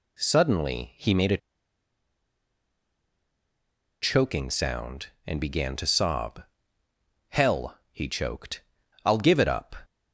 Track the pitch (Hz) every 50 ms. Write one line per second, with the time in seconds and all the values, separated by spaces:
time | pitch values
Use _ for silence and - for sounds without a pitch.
0 | _ _ _ - - - - 151 175 160 107 85 76 69 64 60 60 - _ _
1 | - 113 98 92 92 98 101 - _ _ _ _ _ _ _ _ _ _ _ _
2 | _ _ _ _ _ _ _ _ _ _ _ _ _ _ _ _ _ _ _ _
3 | _ _ _ _ _ _ _ _ _ _ _ _ _ _ _ _ _ _ _ _
4 | - - - 135 131 - - 78 67 64 - - 78 65 60 58 58 60 65 69
5 | - - _ _ _ - 80 76 73 71 67 80 69 65 67 - - - - -
6 | 101 85 - 62 57 55 - - - _ _ _ _ _ _ _ _ _ _ _
7 | _ _ _ _ _ _ - - 139 127 95 67 62 - - _ _ _ _ -
8 | 76 65 - - 73 60 58 - - - - - _ _ _ _ _ _ _ _
9 | _ 104 107 113 - 160 175 147 107 71 64 55 - _ - - - _ _ _
10 | _ _